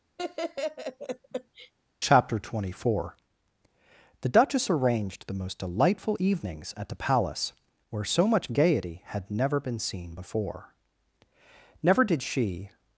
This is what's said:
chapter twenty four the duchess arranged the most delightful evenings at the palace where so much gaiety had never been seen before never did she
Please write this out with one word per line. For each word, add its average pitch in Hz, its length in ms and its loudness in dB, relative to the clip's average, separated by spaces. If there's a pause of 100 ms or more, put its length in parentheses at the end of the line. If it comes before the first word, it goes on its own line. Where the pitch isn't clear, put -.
(2000)
chapter 123 340 6
twenty 98 460 -6
four 95 320 0 (1080)
the 127 60 0
duchess 240 400 4
arranged 120 560 0
the 104 80 -8
most 92 260 -6
delightful 135 580 0
evenings 147 580 -2
at 104 140 -8
the 95 60 -8
palace 107 580 0 (380)
where 107 120 -4
so 180 220 2
much 220 300 0
gaiety 113 540 2
had 98 220 -6
never 135 300 0
been 123 180 -6
seen 87 360 -8
before - 600 -6 (1040)
never 190 220 6
did 160 180 0
she 98 480 -4 (280)